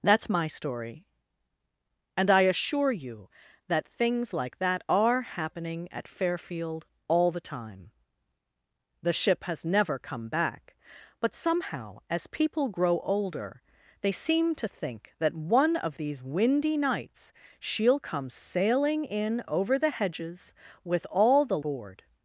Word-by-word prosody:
That's 210 +3 +5
my 170 -6 +1
story, 130 - -7 1.1
and 190 +1 +5
I 190 -1 +9
assure 270 - +3
you 120 - -8 0.4
that 160 -3 0
things 240 -2 -1
like 125 -7 -4
that 185 0 +1
are 235 +5 +4
happening 165 -4 -6
at - - -9
Fairfield 165 -3 -4 0.2
all 175 +2 +5
the 175 0 -7
time. 110 - -11 1.1
The 170 0 +2
ship 185 +2 +3
has 170 -3 -5
never 185 -4 +2
come 120 -4 -8
back, 165 +7 -2 0.4
but - - -1
somehow 345 +4 -2
as - - -2
people 310 -2 0
grow 175 -3 +2
older 195 -10 -3 0.4
they 200 - +2
seem 325 - +2
to 225 - -3
think 115 - -9
that 155 0 +1
one 250 - +4
of 165 - -3
these 145 -4 -6
windy 265 - +2
nights 280 -2 -2 0.3
she'll 245 +6 +3
come 140 - -6
sailing 270 - +1
in 215 0 -2
over 195 +8 +1
the 310 +2 +2
hedges 175 - -5 0.3
with 175 -1 -1
all 250 +9 +6
the 255 - -1
board. 130 -10 -7
180 Hz, 140 wpm, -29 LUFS, 160-240 Hz, 1.1 s, I